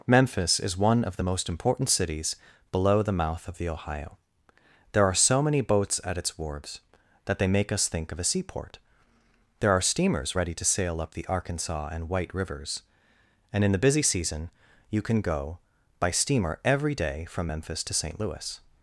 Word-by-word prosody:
Memphis 125 -8 +5
is 95 -3 -3
one 115 +4 +4
of 100 -4 -6
the - - -3
most 90 0 -1
important 125 +10 -1
cities 80 -7 +2 0.3
below 100 +3 +3
the 105 0 -2
mouth 80 -2 -3
of 85 - -11
the 85 - -4
Ohio. 75 -3 -9 0.8
There 105 -1 +6
are 95 -1 +2
so 130 +8 +7
many 150 -2 +2
boats 100 -4 +2
at - - -4
its - - -3
wharves 75 -2 -9 0.4
that - - -2
they 95 - +3
make 100 +2 +1
us 105 - +3
think 80 -2 -7
of - - -9
a - - -5
seaport. 185 - -2 0.8
There 105 - +4
are 95 - +4
steamers 170 - +1
ready 90 -2 -2
to - - -6
sail 90 -5 +2
up 80 - -8
the 85 - -9
Arkansas 85 -5 -4
and 80 +1 -8
White 90 -3 -3
rivers, 95 -1 -5 0.7
and 100 0 +2
in 100 - +4
the 95 - +3
busy 140 +5 +4
season 85 - +1 0.4
you 105 -1 -1
can 110 -1 0
go 80 -2 -4 0.4
by 90 - +1
steamer 90 - +1
every 145 +3 +2
day 75 - -4
from 90 -1 -5
Memphis 80 0 -5
to - - -7
Saint - - -1
Louis. - - -6
95 Hz, 190 wpm, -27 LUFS, 80-105 Hz, 0.8 s, so